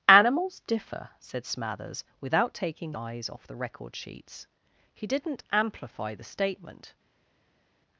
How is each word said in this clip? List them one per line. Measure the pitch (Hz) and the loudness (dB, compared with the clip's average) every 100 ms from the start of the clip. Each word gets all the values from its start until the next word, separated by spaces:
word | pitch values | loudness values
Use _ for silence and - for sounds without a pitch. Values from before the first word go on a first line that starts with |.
| - | 10
"Animals | 196 226 285 370 - | 10 10 2 -2 -6
differ," | - 226 - - - _ | -2 -2 -2 -10 -10 _
said | - 123 | -8 -8
Smathers, | - - 113 104 107 110 - _ | -6 -6 -4 -6 -8 -10 -14 _
without | 131 160 240 | 2 2 2
taking | - 175 - 160 | -2 -6 -4 -8
eyes | 127 117 120 117 | -6 -6 -6 -8
off | - - | -12 -12
the | 120 | -6
record | 123 - 120 - | -6 -6 -12 -10
sheets. | - - - - - _ _ _ _ | -12 -14 -16 -18 -18 _ _ _ _
He | - | -10
didn't | 208 277 320 269 - | -2 -2 -2 -6 -2
amplify | 208 220 - 123 - 110 | 0 0 -4 -12 -6 -6
the | 104 | -6
statement. | 113 - 196 196 180 - - _ _ _ _ _ _ _ _ _ _ | -12 -2 -2 -2 -14 -16 -20 _ _ _ _ _ _ _ _ _ _